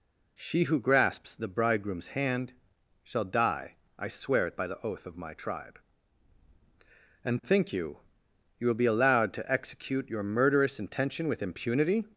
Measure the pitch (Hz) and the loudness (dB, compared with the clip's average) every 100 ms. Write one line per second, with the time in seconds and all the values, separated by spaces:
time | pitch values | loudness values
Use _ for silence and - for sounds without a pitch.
0 | _ _ _ _ - 170 147 147 107 135 | _ _ _ _ -2 0 2 2 4 6
1 | 107 - - - 110 92 117 110 101 87 | 4 0 -16 -8 -4 0 2 2 -2 -6
2 | - 135 139 127 123 - _ _ _ _ | -6 -4 -2 -2 -6 -12 _ _ _ _
3 | - 120 98 120 113 71 69 _ _ - | -6 -4 0 2 2 0 -8 _ _ -10
4 | 101 - - 127 85 - 90 90 113 90 | -8 -8 0 2 2 -2 -6 -4 -6 -8
5 | 92 85 82 78 - 85 - - _ _ | -10 -10 -12 -8 -8 -8 -10 -20 _ _
6 | _ _ _ _ _ _ _ _ - - | _ _ _ _ _ _ _ _ -20 -20
7 | _ _ 127 123 - 196 - 95 78 - | _ _ -2 -2 2 2 2 -2 -4 -8
8 | _ _ _ _ _ _ 120 113 120 107 | _ _ _ _ _ _ 0 2 2 4
9 | 135 123 107 - 110 131 - - - 135 | 4 4 2 -2 -2 -2 -4 -12 -4 -4
10 | 131 110 101 110 139 139 139 - 98 - | -4 -4 -2 2 4 4 2 -2 -6 -2
11 | 135 - 165 117 98 - - 123 156 220 | -2 -2 -2 -2 -4 -4 -2 2 2 0
12 | 208 | -2